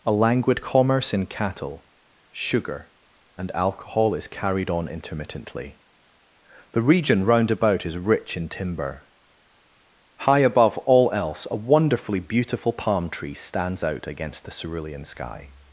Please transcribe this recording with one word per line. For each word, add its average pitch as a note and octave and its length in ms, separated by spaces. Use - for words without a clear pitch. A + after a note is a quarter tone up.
A A2+ 80
languid A#2+ 520
commerce C3 520
in F#2+ 140
cattle, D#2+ 560
sugar, - 600
and F#2 160
alcohol G2 640
is - 140
carried F#2+ 420
on E2+ 160
intermittently; C#2+ 960
the A#2 100
region C3 440
round A#2 260
about G#2 340
is E2+ 120
rich F#2+ 400
in E2 120
timber. D#2 600
High C#3 260
above A#2 340
all B2+ 320
else E2+ 400
a A2+ 60
wonderfully A#2+ 640
beautiful A#2 500
palm F#2 380
tree D2 260
stands F#2 480
out D#2 240
against D2 380
the - 80
cerulean D#2 500
sky. C2+ 520